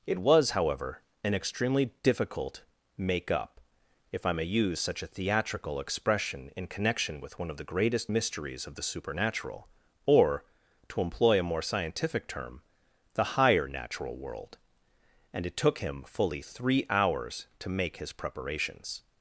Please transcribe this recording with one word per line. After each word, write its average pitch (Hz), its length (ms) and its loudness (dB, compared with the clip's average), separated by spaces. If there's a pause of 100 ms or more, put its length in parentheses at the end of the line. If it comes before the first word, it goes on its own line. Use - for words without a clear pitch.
It 95 100 0
was, 135 340 6
however 69 520 -2 (200)
an 104 120 2
extremely 131 640 0
difficult 101 640 0 (340)
"make 92 320 0
up," 71 320 -2 (500)
if - 140 -6
I 90 60 4
may 82 140 0
use 95 340 0
such - 240 -4
a 82 40 -10
theatrical 92 720 -2
expression 69 760 -2
in 92 100 -6
connection 98 560 -2
with - 160 -12
one 87 140 -4
of 73 60 -8
the 73 160 -10
greatest 113 360 0
mysteries 76 600 -4
of 71 80 -12
the 76 60 -8
supernatural, 78 840 -4 (400)
or, 92 380 8 (420)
to - 140 -4
employ 98 400 4
a 87 80 0
more 80 140 0
scientific 104 680 -4
term, 64 340 -10 (520)
the - 200 0
higher 104 320 6
natural 64 500 -8
world, 60 420 -10 (760)
and 87 120 -2
it 90 120 -4
took 147 220 2
him 69 260 -4
fully 76 360 0
three 127 480 0
hours 82 580 0 (140)
to 92 100 -6
make 92 260 -2
his - 160 -10
preparations. - 880 -6 (180)